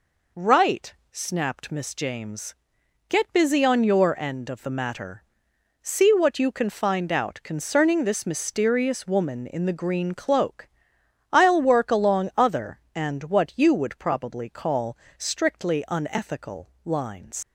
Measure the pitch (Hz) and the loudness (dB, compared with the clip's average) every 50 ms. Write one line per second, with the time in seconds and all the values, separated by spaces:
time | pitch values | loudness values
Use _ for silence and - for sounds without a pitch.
0 | _ _ _ _ _ _ _ 175 175 208 247 330 392 302 151 - - - - _ | _ _ _ _ _ _ _ -6 2 4 6 6 6 2 0 -4 -8 -18 -20 _
1 | _ _ _ - - - 180 175 151 135 123 - - - 156 151 135 - - - | _ _ _ -12 -8 -4 -2 -2 -2 -2 -4 -6 -10 -8 -8 -8 -8 -8 -8 -6
2 | 151 131 123 117 110 107 104 107 - - - _ _ _ _ _ _ _ _ _ | -6 -6 -6 -6 -10 -10 -10 -12 -14 -14 -18 _ _ _ _ _ _ _ _ _
3 | _ _ - 415 440 _ _ 359 330 277 294 294 269 262 254 240 226 214 196 190 | _ _ -2 -2 -2 _ _ 2 2 4 2 2 4 4 4 4 4 4 4 4
4 | 190 170 - - 156 143 131 131 123 117 127 - - 135 131 131 127 120 120 - | 4 2 2 -2 -4 -6 -6 -8 -8 -10 -10 -8 -8 -6 -4 -4 -4 -4 -6 -8
5 | 101 92 98 113 _ _ _ _ _ _ _ _ _ _ _ _ _ - - - | -10 -12 -12 -16 _ _ _ _ _ _ _ _ _ _ _ _ _ -10 2 4
6 | 381 415 440 370 339 285 - - 262 262 - - 247 208 - - - 202 190 185 | 6 6 6 6 4 2 2 0 -2 -2 0 -2 -4 -4 -2 -2 -2 0 0 0
7 | 180 170 170 143 117 104 - - _ - 160 151 - - - 285 311 320 339 339 | -2 0 0 -2 -2 -4 -8 -14 _ -8 -8 -6 -6 0 2 4 4 4 4 2
8 | 269 196 208 - - 190 160 - - - _ 214 214 220 240 247 254 262 247 - | 0 0 -2 -2 -4 -4 -6 -4 -6 -6 _ 0 0 2 2 2 0 -2 -2 -4
9 | - 185 190 202 180 143 123 123 123 - - 165 180 185 180 160 175 175 180 180 | -4 -2 0 0 0 0 -6 -8 -10 -8 -4 -2 -2 -2 -2 -2 -4 -2 -2 -2
10 | 180 180 175 - - - 277 262 190 - _ - - _ _ _ _ _ _ _ | -2 -4 -6 -6 0 0 2 2 2 0 _ -16 -20 _ _ _ _ _ _ _
11 | _ _ _ _ _ _ - 302 359 359 359 339 262 262 247 233 233 - 240 208 | _ _ _ _ _ _ 4 6 6 6 4 4 4 4 4 4 4 2 0 2
12 | 208 202 196 190 190 - _ - 247 247 156 127 107 - - _ _ _ _ 165 | 4 2 2 2 0 -2 _ 2 2 2 2 -2 -6 -6 -14 _ _ _ _ -4
13 | 156 147 143 139 151 151 190 202 165 - _ - 277 330 294 175 135 120 - _ | -4 -4 -4 -6 -6 0 2 2 0 0 _ 2 2 2 4 2 -2 -4 -6 _
14 | - 175 143 - - 120 - 120 117 117 _ - - 165 143 123 117 117 120 _ | -4 -4 -2 -2 -4 -8 -8 -8 -10 -10 _ -6 -4 -2 -2 0 -2 -4 -10 _
15 | _ - _ _ - - - - 330 311 - _ - 175 165 147 - - 175 165 | _ -20 _ _ -8 -8 -4 0 -2 -2 -2 _ -2 -2 -2 -2 -2 -2 -4 -4
16 | 151 - - 226 - - 156 - - 117 98 82 85 _ _ _ _ 165 160 151 | -4 -2 -4 -6 -4 -4 -10 -10 -8 -12 -12 -12 -14 _ _ _ _ -4 -4 -4
17 | 131 113 101 90 92 110 - - - _ | -4 -6 -10 -12 -16 -14 -14 -14 -12 _